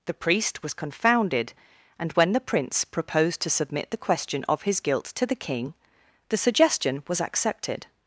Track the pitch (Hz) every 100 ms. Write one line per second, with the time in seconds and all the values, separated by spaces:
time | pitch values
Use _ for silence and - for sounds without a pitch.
0 | - - 170 196 214 - 151 - 147 -
1 | 226 240 196 131 117 - _ _ _ -
2 | 160 - 170 240 - 185 131 - - -
3 | - 156 160 - 165 - 143 147 - -
4 | - 165 - 139 - 151 202 196 - 135
5 | - - 247 254 - 127 135 - _ _
6 | _ _ _ 208 247 233 311 - 135 135
7 | - 175 151 - 220 - - 110 - _